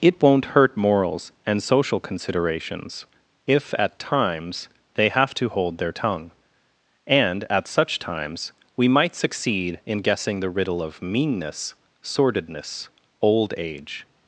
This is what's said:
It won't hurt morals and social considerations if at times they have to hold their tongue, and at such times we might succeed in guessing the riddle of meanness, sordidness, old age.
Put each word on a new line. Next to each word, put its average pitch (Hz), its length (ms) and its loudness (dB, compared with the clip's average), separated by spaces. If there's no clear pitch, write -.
It 175 180 6
won't 139 360 6
hurt 135 200 6
morals 98 560 2
and 104 160 0
social 131 380 2
considerations 85 1040 -6
if 139 320 2
at 101 220 -2
times 90 680 -4
they 107 140 4
have 131 240 2
to 120 160 -2
hold 87 280 -2
their 87 140 -2
tongue, 82 420 -4
and 104 420 2
at 95 180 0
such - 320 0
times 76 540 -8
we 123 100 4
might 143 280 2
succeed 90 680 -4
in 104 160 -4
guessing 101 380 0
the 95 100 -2
riddle 90 320 -2
of 80 200 -8
meanness, 98 760 -4
sordidness, 87 880 -2
old 107 360 2
age. 78 480 -10